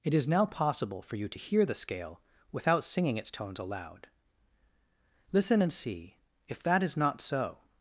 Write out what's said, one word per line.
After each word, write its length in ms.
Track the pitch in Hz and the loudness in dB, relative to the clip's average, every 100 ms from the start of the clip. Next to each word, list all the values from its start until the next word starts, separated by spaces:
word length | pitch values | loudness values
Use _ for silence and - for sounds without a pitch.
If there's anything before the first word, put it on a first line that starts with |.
It 100 | 160 | 2
is 140 | 156 131 | 2 4
now 180 | 175 | 2
possible 560 | 208 - 151 135 104 95 | 2 2 0 0 -4 -6
for 140 | - | -8
you 120 | 107 101 | -6 -6
to 100 | - | -8
hear 280 | - 208 | 0 2
the 100 | 190 | 4
scale 460 | 107 - 92 82 85 _ _ _ | 0 -4 -6 -8 -12 _ _ _
without 340 | 131 - 165 | -2 2 2
singing 320 | - 185 170 110 | 0 0 0 0
its 140 | - | -6
tones 280 | - 101 95 | -10 -8 -8
aloud. 480 | 95 98 87 90 - _ _ _ _ _ _ _ _ _ _ _ _ | -6 -8 -8 -16 -20 _ _ _ _ _ _ _ _ _ _ _ _
Listen 280 | 190 196 220 | 0 4 4
and 140 | 175 | 4
see 460 | - 123 87 87 _ _ _ _ | 0 -4 -8 -10 _ _ _ _
if 160 | - | -6
that 200 | 170 185 | 2 2
is 140 | 185 151 | 2 2
not 240 | 147 - | 0 0
so! 380 | - 139 104 - _ _ | -4 -2 -2 -6 _ _